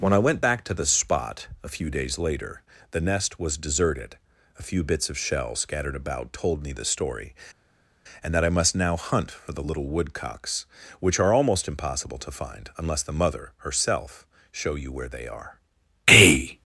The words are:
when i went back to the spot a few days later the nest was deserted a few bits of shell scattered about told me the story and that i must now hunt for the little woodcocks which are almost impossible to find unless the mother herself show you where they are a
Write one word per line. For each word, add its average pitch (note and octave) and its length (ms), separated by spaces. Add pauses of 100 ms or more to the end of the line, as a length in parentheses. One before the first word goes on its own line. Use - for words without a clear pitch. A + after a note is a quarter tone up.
when G2 120
i G#2 140
went D#3 140
back A#2+ 220
to - 100
the D2+ 140
spot - 580 (180)
a - 60
few D#2+ 220
days C2 260
later D#2 460 (260)
the E2 160
nest G2 340
was D#2+ 160
deserted D#2 640 (400)
a - 60
few F#2 200
bits D2 280
of D2 60
shell B1+ 380
scattered C#2+ 400
about C2 380
told D#2+ 300
me C#2 100
the A1 120
story B1 500 (880)
and D#2+ 100
that E2 120
i E2+ 40
must F2 240
now F2 220
hunt - 380
for - 180
the C#2+ 140
little D2 240
woodcocks C#2+ 760 (360)
which F#2 180
are G2+ 160
almost B2+ 320
impossible C2+ 520
to - 120
find - 460
unless D#2+ 260
the - 100
mother - 480
herself - 680 (240)
show D#2 240
you C2 180
where B1+ 160
they A#1+ 180
are A1+ 320 (520)
a D#2+ 480 (120)